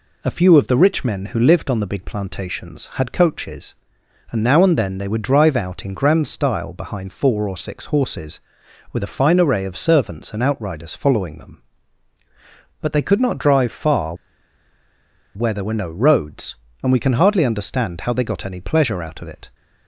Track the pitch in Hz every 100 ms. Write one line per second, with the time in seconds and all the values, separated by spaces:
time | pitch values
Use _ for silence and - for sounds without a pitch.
0 | _ _ 131 - 185 160 113 127 190 -
1 | 120 98 95 113 123 170 - 117 98 98
2 | - 104 98 - 92 - 87 87 - -
3 | 123 - 175 - - - - _ _ _
4 | _ _ - 117 113 147 190 143 98 95
5 | 98 110 110 139 156 131 92 90 98 95
6 | 139 160 151 - 139 95 85 87 92 101
7 | 95 - 139 107 104 92 - - - 151
8 | 135 - 78 - _ _ _ - - 117
9 | 101 - 143 180 165 104 95 - - 160
10 | - 80 - 107 127 143 101 80 - -
11 | 143 117 87 80 - 85 _ _ _ _
12 | _ _ _ _ - - _ _ 151 147
13 | 139 208 247 156 147 139 123 - 156 123
14 | 80 85 _ _ _ _ _ _ _ _
15 | _ _ _ 98 113 101 98 110 90 82
16 | 139 127 78 - - - _ _ 131 131
17 | 135 120 190 202 131 104 - 131 107 85
18 | - 120 117 101 - 92 - 160 147 95
19 | 82 - 82 - - _ _ _